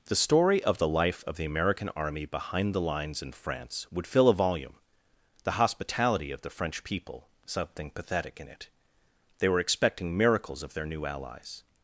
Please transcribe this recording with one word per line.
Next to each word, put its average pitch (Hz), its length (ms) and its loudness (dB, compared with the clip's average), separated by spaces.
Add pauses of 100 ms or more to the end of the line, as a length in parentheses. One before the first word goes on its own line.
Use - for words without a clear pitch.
The 104 100 -2
story 175 480 4
of 101 140 2
the 82 100 2
life 82 380 2
of 80 120 -6
the 82 80 -4
American 85 500 0
army 76 300 -4
behind 92 480 -2
the 95 80 0
lines 76 400 -2
in 67 100 -10
France - 600 -8
would - 160 -4
fill 131 220 8
a 110 40 8
volume. 90 420 0 (680)
The - 80 0
hospitality 110 800 0
of 67 100 -8
the - 80 -8
French - 360 -6
people 65 440 -8 (180)
something 82 440 -6
pathetic - 500 -6
in 69 80 -12
it. - 200 -18 (720)
They 95 80 2
were 90 120 4
expecting 87 560 0
miracles 104 460 2
of 73 120 -12
their 78 120 -4
new 78 200 -6
Allies. 67 580 -10 (200)